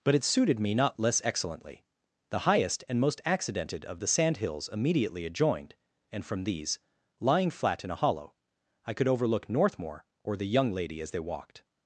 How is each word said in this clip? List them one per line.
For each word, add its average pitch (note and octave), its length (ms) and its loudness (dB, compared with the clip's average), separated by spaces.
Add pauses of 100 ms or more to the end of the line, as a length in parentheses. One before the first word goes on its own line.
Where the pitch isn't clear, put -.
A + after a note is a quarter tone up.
But C#3+ 120 6
it C#3 80 4
suited F#3 360 2
me G#2 140 2
not B2+ 260 2
less A2+ 240 2
excellently; E2 600 -4 (460)
the G2 100 -2
highest D#3 480 2
and A#2+ 140 0
most C#3+ 240 0
accidented F#2 600 -2
of F2 160 -10
the G2+ 80 -4
sand D#3+ 300 2
hills D#2+ 320 -4
immediately G#2+ 560 0
adjoined; E2+ 480 -2 (380)
and G#2 120 -6
from F#2+ 200 -4
these, E2 360 -2 (400)
lying E3 300 2
flat G2+ 340 -2
in F#2+ 60 -6
a E2+ 60 -4
hollow, D#2+ 400 -2 (500)
I A#2 80 -6
could B2+ 140 0
overlook A#2 420 2
Northmour G#2+ 560 -2 (180)
or G#2 140 -2
the G2 80 -2
young A#2+ 260 2
lady D#2+ 300 -4
as D#2 100 -6
they F#2 80 -4
walked. D#2+ 440 -8 (220)